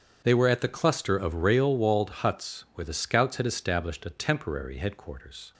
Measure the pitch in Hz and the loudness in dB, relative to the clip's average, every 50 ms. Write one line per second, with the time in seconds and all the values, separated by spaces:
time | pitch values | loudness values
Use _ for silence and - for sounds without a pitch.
0 | _ _ _ _ _ 120 123 120 127 123 123 - - 117 - - - 165 143 - | _ _ _ _ _ 2 4 6 6 4 4 2 0 -4 -2 2 2 2 2 0
1 | - - 98 95 95 85 80 85 82 98 113 127 135 143 139 123 110 107 107 104 | 0 0 0 2 0 -2 -2 2 4 4 4 4 4 2 2 2 4 4 4 2
2 | 104 104 - - - 110 95 - - - - - - _ _ - 85 67 67 - | 0 -2 -4 0 0 0 0 -2 -10 -12 -12 -14 -18 _ _ -10 -8 -6 -6 -6
3 | - - - 117 127 135 - - - - - - - - 87 87 82 85 82 - | -4 2 2 2 2 2 0 -4 -4 -4 -4 -4 -2 -2 -2 0 -2 -4 -8 -8
4 | - 87 - - - - 151 - - 85 73 69 67 65 65 67 85 104 - - | -12 -14 -10 -6 -2 -2 -2 -2 -2 -6 -6 -4 -6 -8 -8 -6 -6 -6 -6 -8
5 | - 87 71 69 - 69 - - - - _ | -14 -14 -14 -14 -16 -18 -18 -18 -20 -20 _